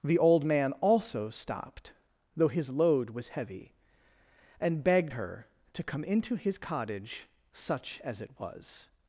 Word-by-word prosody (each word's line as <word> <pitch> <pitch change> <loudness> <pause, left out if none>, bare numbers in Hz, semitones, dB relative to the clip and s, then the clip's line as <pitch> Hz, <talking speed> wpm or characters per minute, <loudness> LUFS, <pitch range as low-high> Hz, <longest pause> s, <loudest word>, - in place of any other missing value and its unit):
The 165 +3 +4
old 165 -2 +7
man 145 -3 +3
also 215 - +2
stopped, 115 - -9 0.4
though 165 -1 +5
his 155 -3 -2
load 140 -5 +3
was 120 +1 -8
heavy, 95 -6 -9 0.9
and 165 -3 0
begged 180 -7 +4
her 115 -2 -9 0.2
to 170 - -7
come 150 0 -5
into 220 +6 0
his 195 -1 -2
cottage, 110 - -6 0.2
such - - -6
as - - -7
it - - -11
was. - - -11
155 Hz, 145 wpm, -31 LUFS, 120-175 Hz, 0.9 s, old